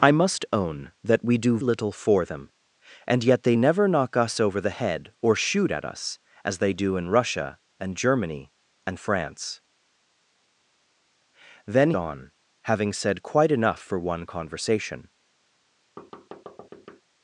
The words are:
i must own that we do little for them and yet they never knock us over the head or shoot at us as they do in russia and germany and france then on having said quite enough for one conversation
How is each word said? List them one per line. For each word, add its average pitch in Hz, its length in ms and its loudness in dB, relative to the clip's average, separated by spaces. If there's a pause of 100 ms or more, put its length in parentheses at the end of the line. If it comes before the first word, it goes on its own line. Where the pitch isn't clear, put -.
i 139 80 8
must 170 400 2
own 80 400 -2 (120)
that 113 200 4
we 120 140 2
do 117 220 2
little 117 320 -2
for 98 320 2
them 71 280 -10 (560)
and 123 160 0
yet 123 200 4
they 120 140 4
never 165 320 4
knock 147 300 0
us 117 220 0
over 101 200 0
the 95 100 -2
head 87 520 -6
or 113 140 4
shoot 196 360 -2
at 73 140 -6
us - 340 -12 (240)
as 98 140 -4
they 98 160 0
do 95 240 -2
in 87 120 -4
russia 87 500 0 (200)
and 95 160 -8
germany 87 560 -2 (340)
and 92 140 -6
france - 600 -6 (2000)
then 135 300 4
on 76 340 -8 (320)
having 104 300 0
said 98 320 -4
quite 156 260 2
enough 113 300 0
for - 180 -6
one 87 260 -4
conversation 82 840 -6 (2250)